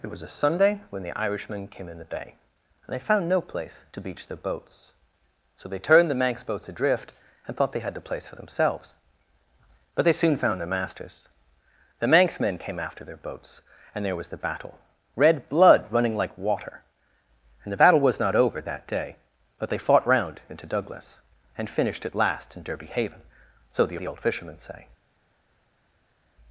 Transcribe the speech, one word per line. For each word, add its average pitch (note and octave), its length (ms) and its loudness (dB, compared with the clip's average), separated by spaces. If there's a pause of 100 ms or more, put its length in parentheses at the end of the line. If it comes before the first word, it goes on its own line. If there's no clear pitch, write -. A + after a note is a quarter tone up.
It A2+ 60 -8
was F2+ 140 -10
a - 40 -10
Sunday G3 600 2
when G2 140 -6
the F2 120 -6
Irishmen G#2 520 -4
came F#2 200 -12
in E2+ 120 -12
the E2 60 -12
bay, - 280 -8
and - 640 -14
they C3 100 -8
found G3 240 -4
no F#3 100 2
place - 520 -10
to - 100 -12
beach F#2 260 -10
their F2 100 -12
boats, - 520 -8 (680)
so - 120 -16
they F#2+ 80 -6
turned D#3+ 320 6
the C#3 60 0
Manx B2+ 260 0
boats G#2 260 -6
adrift, B2 460 -2 (320)
and B2+ 100 -8
thought C3+ 160 2
they A2 140 -6
had G2+ 80 -4
the - 80 -8
place - 240 -6
for - 100 -16
themselves. - 600 -2 (1000)
But - 120 0
they E3+ 80 6
soon D#3 240 2
found G2+ 220 0
their E2+ 80 -4
masters. - 600 -6 (720)
The A#2+ 80 2
Manx E3+ 320 4
men G2+ 180 0
came F2 220 -8
after D#2+ 240 -8
their D#2+ 140 -12
boats, - 440 -10 (320)
and G#2 100 -4
there G2 120 0
was E2+ 140 -6
the E2 80 -8
battle - 420 -8 (360)
red D3 340 4
blood D#3+ 420 8
running A2+ 260 2
like F#2+ 180 -2
water! - 460 -4 (840)
And G2+ 100 -6
the G2 80 2
battle E3+ 180 8
was C3+ 200 4
not G2+ 160 2
over A#2 240 4
that - 280 -8
day, D#2 300 -4 (420)
but A2 100 -6
they G#2+ 80 -2
fought C#3 300 4
round G#2+ 420 2
into E2+ 160 -12
Douglas, - 560 -8 (380)
and A2 100 -6
finished - 380 -2
at - 80 -8
last G2+ 400 0
in F2 80 -12
Derby D#2 240 -8
Haven, - 340 -4 (480)
so - 160 2
the E2+ 140 -8
the E2+ 140 -6
old D2 120 -8
fishermen E2+ 380 -4
say. - 300 -16 (1600)